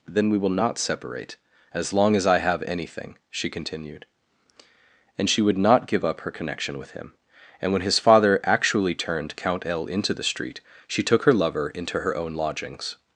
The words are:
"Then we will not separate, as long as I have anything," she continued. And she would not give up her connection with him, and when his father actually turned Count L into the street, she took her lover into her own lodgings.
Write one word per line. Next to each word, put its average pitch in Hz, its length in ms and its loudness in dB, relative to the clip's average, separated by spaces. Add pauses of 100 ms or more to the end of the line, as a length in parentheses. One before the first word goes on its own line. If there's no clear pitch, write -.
"Then 104 240 2
we 107 80 2
will 98 100 0
not 104 300 0
separate, 62 560 -6 (400)
as 85 180 -4
long 104 220 6
as 92 100 2
I 90 140 6
have 85 240 0
anything," - 540 -8 (120)
she - 220 -6
continued. 78 560 -10 (1080)
And 98 120 0
she - 140 2
would 101 160 4
not 107 260 4
give 92 180 0
up 82 180 -2
her 85 100 -8
connection 73 480 -6
with - 120 -14
him, - 220 -14 (480)
and 92 100 0
when 95 120 2
his 95 160 0
father 107 440 6
actually 98 520 0
turned 78 400 -6
Count 90 300 -4
L 85 200 -4
into 98 280 -2
the - 100 -6
street, - 380 -6 (260)
she - 160 -2
took 117 200 2
her 143 100 6
lover 78 360 0
into 87 300 -6
her 85 160 -2
own 82 180 -4
lodgings. 76 600 -6 (200)